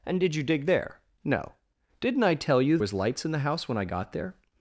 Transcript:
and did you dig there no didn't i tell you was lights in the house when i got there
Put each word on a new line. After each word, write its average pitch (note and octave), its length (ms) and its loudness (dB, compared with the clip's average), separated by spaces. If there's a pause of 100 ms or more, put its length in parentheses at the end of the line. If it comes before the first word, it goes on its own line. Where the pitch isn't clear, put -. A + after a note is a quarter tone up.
and F#3 160 -2
did F3+ 140 2
you D#3 80 -2
dig C#3+ 240 0
there E3 340 0 (240)
no - 280 -2 (480)
didn't B3 240 0
i F#3 100 4
tell C#3 260 2
you D3+ 200 4
was G2+ 160 0
lights G2+ 320 -2
in D#3+ 60 -2
the D3 160 -2
house - 220 -4
when A#2+ 80 -2
i G2 80 -2
got F#2 260 -6
there F#3 240 -8 (260)